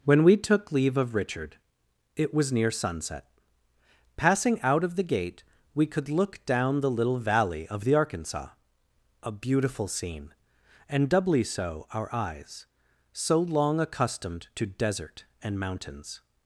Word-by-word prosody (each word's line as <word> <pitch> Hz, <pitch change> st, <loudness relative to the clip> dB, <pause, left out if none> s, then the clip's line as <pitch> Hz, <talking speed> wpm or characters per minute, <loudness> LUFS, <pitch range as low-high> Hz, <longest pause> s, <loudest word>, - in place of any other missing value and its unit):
When 145 Hz, +2 st, +7 dB
we 180 Hz, +4 st, +11 dB
took 205 Hz, -2 st, +2 dB
leave 135 Hz, -1 st, +2 dB
of 125 Hz, -3 st, +1 dB
Richard, 85 Hz, -6 st, -4 dB, 0.6 s
it 155 Hz, 0 st, -1 dB
was 150 Hz, -3 st, +2 dB
near 115 Hz, -2 st, +2 dB
sunset. 90 Hz, -8 st, -5 dB, 0.9 s
Passing 195 Hz, +8 st, +4 dB
out 140 Hz, +6 st, +3 dB
of 175 Hz, -1 st, -2 dB
the 195 Hz, -, +1 dB
gate, 90 Hz, -, -3 dB, 0.3 s
we 155 Hz, +1 st, +4 dB
could 150 Hz, -2 st, -5 dB
look 195 Hz, +6 st, -1 dB
down 130 Hz, +2 st, +1 dB
the 140 Hz, -, +2 dB
little 120 Hz, +1 st, +1 dB
valley 105 Hz, -9 st, +1 dB
of 105 Hz, 0 st, -7 dB
the 130 Hz, -, +3 dB
Arkansas; 150 Hz, -, 0 dB, 0.7 s
a 115 Hz, -, -7 dB
beautiful 130 Hz, +1 st, -1 dB
scene, 80 Hz, -5 st, -6 dB, 0.6 s
and 140 Hz, 0 st, +2 dB
doubly 180 Hz, -7 st, +4 dB
so 85 Hz, -5 st, -6 dB
our 110 Hz, +1 st, -6 dB
eyes, 90 Hz, -12 st, -6 dB, 0.5 s
so 160 Hz, -1 st, +2 dB
long 155 Hz, -2 st, +1 dB
accustomed 120 Hz, -, -3 dB
to 115 Hz, -, -2 dB
desert 95 Hz, -6 st, -5 dB, 0.2 s
and 100 Hz, -2 st, -5 dB
mountains. 95 Hz, -7 st, -8 dB
125 Hz, 145 wpm, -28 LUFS, 100-155 Hz, 0.9 s, we